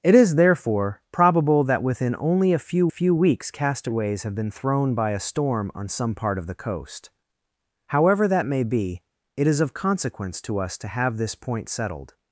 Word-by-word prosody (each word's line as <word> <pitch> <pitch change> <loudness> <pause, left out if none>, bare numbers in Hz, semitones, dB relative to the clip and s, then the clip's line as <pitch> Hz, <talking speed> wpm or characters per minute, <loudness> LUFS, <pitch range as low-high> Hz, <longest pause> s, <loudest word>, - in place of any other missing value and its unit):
It 185 +6 +7
is 240 -9 +8
therefore, 115 - +3
probable 165 -4 +5
that 130 -1 +1
within 125 -1 -1
only 180 +4 +2
a 165 - +1
few 175 +5 +1
few 175 +2 +1
weeks 175 +2 +2
castaways 115 -8 -3
have 105 -2 -6
been 110 0 -4
thrown 135 +4 -1
by 110 -2 -1
a 100 - -4
storm 115 -7 -2
on 100 +1 -9
some 115 +2 -3
part 100 -1 -3
of 90 - -8
the - - -8
coast. - - -9 0.8
However 195 +8 +4
that 185 -3 +2
may 135 -2 -1
be, 105 -7 -3 0.4
it 140 - +1
is 155 0 +3
of 145 -5 -1
consequence 130 - -4
to 105 -3 -4
us 95 -1 -5
to 110 - -10
have 125 +3 -2
this 110 -3 -3
point 115 -4 -7
settled." 85 - -6
130 Hz, 190 wpm, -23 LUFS, 105-165 Hz, 0.8 s, is